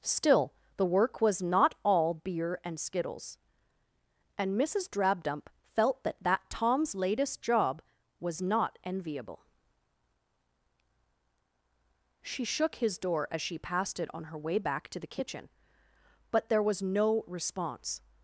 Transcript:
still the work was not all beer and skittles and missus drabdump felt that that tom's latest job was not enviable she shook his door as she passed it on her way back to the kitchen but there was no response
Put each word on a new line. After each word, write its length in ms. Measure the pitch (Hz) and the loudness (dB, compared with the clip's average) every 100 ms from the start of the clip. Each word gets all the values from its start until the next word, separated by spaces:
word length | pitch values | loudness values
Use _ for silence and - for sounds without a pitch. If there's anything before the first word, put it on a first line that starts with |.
still 520 | - - 311 214 131 _ _ - | -4 0 6 6 4 _ _ -2
the 80 | 185 | 2
work 340 | 185 247 - | 4 2 4
was 220 | 220 185 | 2 2
not 340 | 175 180 294 - | 2 4 4 2
all 300 | 208 185 160 | 2 4 2
beer 460 | 165 190 170 170 175 | -2 -4 -2 -2 -4
and 160 | 175 160 | -6 -8
skittles 580 | - 185 151 - - - _ _ _ _ _ _ _ _ _ - | -4 -4 -4 -8 -12 -16 _ _ _ _ _ _ _ _ _ -4
and 200 | 190 202 | -2 0
missus 300 | 302 403 359 | 0 0 -4
drabdump 600 | 202 190 196 147 151 - _ _ - | 0 2 2 -2 -6 -10 _ _ 2
felt 280 | 220 - | 2 2
that 120 | - - | -4 -4
that 200 | 180 185 _ | 0 0 _
tom's 460 | - 226 262 311 190 | -2 0 2 0 -2
latest 460 | 185 214 277 - | -2 0 -2 -2
job 400 | - 233 143 151 _ _ _ _ | 2 2 2 -2 _ _ _ _
was 220 | 175 165 | -6 -4
not 360 | 185 220 190 - 185 | 0 0 0 -4 -8
enviable 560 | 190 170 143 107 82 _ _ _ _ _ _ _ _ _ _ _ _ _ _ _ _ _ _ _ _ _ _ _ _ _ _ _ _ | -6 -6 -8 -8 -16 _ _ _ _ _ _ _ _ _ _ _ _ _ _ _ _ _ _ _ _ _ _ _ _ _ _ _ _
she 240 | - - 240 | -12 -6 -4
shook 300 | - 311 - | 0 0 0
his 220 | 220 180 | -2 0
door 300 | 185 160 - | -2 0 -2
as 120 | 160 | -4
she 160 | - 170 | -4 -8
passed 420 | - 180 196 - | -4 -2 -2 -4
it 100 | 170 | -6
on 120 | 170 156 | -6 -10
her 120 | 156 | -8
way 200 | 151 196 | -2 -2
back 300 | 190 143 - | -2 -4 -6
to 100 | 175 | -10
the 80 | 151 | -8
kitchen 420 | - 175 131 - _ _ _ _ _ _ _ _ | -8 -8 -10 -16 _ _ _ _ _ _ _ _
but 180 | 226 - | 0 2
there 140 | 214 | 2
was 180 | 208 202 | 2 0
no 420 | 196 196 220 220 - | 0 2 2 2 -2
response 720 | 175 - - 165 120 - - _ _ | -8 -6 -4 -6 -6 -10 -10 _ _